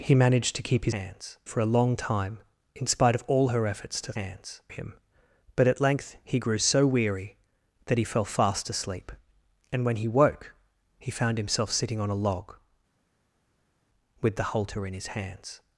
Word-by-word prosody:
He 140 0 +6
managed 125 -2 +5
to - - -4
keep 125 -3 0
his 115 - 0
hands 100 -2 -9
for 120 - -2
a 110 - +2
long 120 +2 +3
time, 105 -2 -3 0.3
in 130 - -7
spite 120 -1 +5
of 120 - -3
all 135 -1 +4
her 120 -3 0
efforts 105 0 -5
to - - -8
hands 100 -1 -10
him, - - -12 0.6
but 130 - +5
at 125 +1 +3
length 140 0 +1
he 130 - -1
grew 110 -2 -1
so 135 +6 +5
weary 105 -6 0 0.5
that 120 - +1
he 110 - -1
fell - - +1
fast - - 0
asleep, - - -5 0.6
and 125 -1 -1
when 120 -2 +1
he 115 +2 -3
woke 140 +6 +3 0.4
he - - -8
found 115 -1 -1
himself 105 0 -1
sitting 110 +1 0
on 105 - -2
a 100 0 -2
log, 95 -3 -3 1.6
with - - +1
the - - -3
halter 105 -1 -3
in 95 -1 -8
his 95 - -9
hands. 100 -3 -10
115 Hz, 185 wpm, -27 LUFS, 100-125 Hz, 1.6 s, He